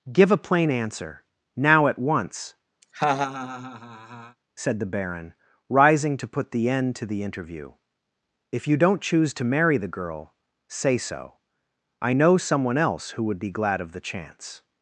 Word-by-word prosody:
Give 190 Hz, -, +7 dB
a 210 Hz, -, +6 dB
plain 170 Hz, -5 st, +1 dB
answer, 110 Hz, -, -6 dB, 0.3 s
now 150 Hz, +3 st, +6 dB
at -, -, -2 dB
once," 130 Hz, -, -3 dB, 2.0 s
said 125 Hz, -6 st, -3 dB
the 110 Hz, -, -4 dB
baron, 90 Hz, -4 st, -7 dB, 0.4 s
rising 145 Hz, +2 st, +5 dB
to 125 Hz, -, -8 dB
put 135 Hz, +4 st, -6 dB
the 120 Hz, 0 st, -1 dB
end 130 Hz, -1 st, -1 dB
to 120 Hz, -, -8 dB
the 105 Hz, -2 st, -6 dB
interview." 85 Hz, -8 st, -11 dB, 0.8 s
If 120 Hz, -, -6 dB
you 150 Hz, 0 st, +3 dB
don't 175 Hz, +2 st, +3 dB
choose 160 Hz, -5 st, +1 dB
to 130 Hz, -, -6 dB
marry 145 Hz, +5 st, +3 dB
the 100 Hz, -, -6 dB
girl, 80 Hz, -4 st, -10 dB, 0.3 s
say -, -, 0 dB
so. -, -, -10 dB, 0.6 s
I 120 Hz, +2 st, 0 dB
know 160 Hz, +8 st, +6 dB
someone 140 Hz, -7 st, 0 dB
else 165 Hz, +1 st, -1 dB
who 115 Hz, -, -6 dB
would 105 Hz, -4 st, -3 dB
be 105 Hz, 0 st, -7 dB
glad 100 Hz, -2 st, -2 dB
of 85 Hz, -2 st, -10 dB
the -, -, -11 dB
chance." -, -, -11 dB
125 Hz, 160 wpm, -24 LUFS, 100-150 Hz, 2.0 s, Give